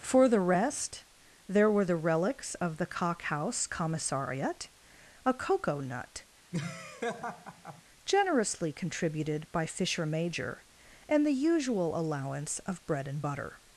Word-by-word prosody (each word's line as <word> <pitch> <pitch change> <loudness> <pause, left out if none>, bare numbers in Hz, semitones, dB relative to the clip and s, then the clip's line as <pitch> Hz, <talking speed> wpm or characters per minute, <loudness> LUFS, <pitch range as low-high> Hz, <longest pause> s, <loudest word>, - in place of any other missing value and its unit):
For 260 0 +7
the 235 -5 +5
rest, 180 +10 +1 0.4
there 210 +2 +6
were 205 -1 +4
the 180 -1 +2
relics 170 - 0
of 170 -3 -3
the 180 - -2
"Cock 170 -1 -2
House" 160 +11 0
commissariat, 160 - -2 0.6
a 260 - +5
cocoa 340 - 0
nut, 125 -2 -8 1.8
generously 270 - +3
contributed 155 -1 -3
by 165 -2 0
Fisher 170 0 -1
major, 160 +2 -3 0.4
and 300 -1 +5
the 285 -3 +3
usual 260 - +2
allowance 145 -2 -3
of 185 -3 -6
bread 145 -4 -2
and 145 +2 -6
butter. 145 -1 -5
170 Hz, 120 wpm, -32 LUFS, 155-230 Hz, 1.8 s, For